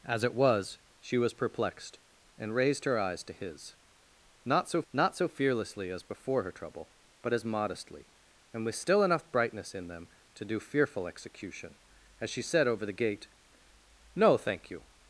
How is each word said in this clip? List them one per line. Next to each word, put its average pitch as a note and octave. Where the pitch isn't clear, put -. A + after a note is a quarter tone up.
As A#2
it B2
was, A2+
she -
was A#2+
perplexed, -
and A2
raised C3
her C3
eyes F#2
to -
his, D#2+
not C3
so E3+
not D#3
so F3+
fearlessly A2+
as F2+
before B2+
her F2+
trouble, -
but A#2
as A2+
modestly, G#2
and A2+
with A2+
still G3+
enough F3
brightness A2+
in F2+
them E2+
to -
do G2
fearful C3
execution -
as A2+
she B2
said D3+
over G#2+
the G2+
gate G#2
'No, F3
thank -
you. F2